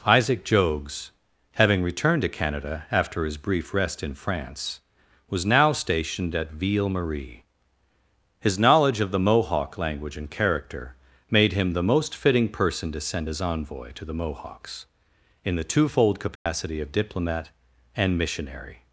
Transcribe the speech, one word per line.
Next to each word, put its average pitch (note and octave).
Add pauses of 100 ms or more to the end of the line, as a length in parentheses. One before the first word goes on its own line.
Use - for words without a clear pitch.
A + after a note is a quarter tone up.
Isaac A#2
Jogues, D#2 (400)
having G2+
returned C3+
to E2+
Canada D2+
after F2+
his D2+
brief E2+
rest F#2+
in C#2+
France, C#2 (500)
was F2+
now C#3
stationed E2+
at D#2
Ville G2+
Marie. D#2 (960)
His F#2+
knowledge C3+
of G2
the F#2+
Mohawk F#2
language D2+
and D2+
character D2 (340)
made G#2+
him F#2+
the F2
most C3+
fitting B2
person F2
to D2+
send D#2+
as D#2
envoy D2
to -
the D#2
Mohawks, - (560)
in F2+
the D#2+
twofold A#2+
capacity D#2+
of D2
diplomat E2+ (460)
and F#2+
missionary. C#2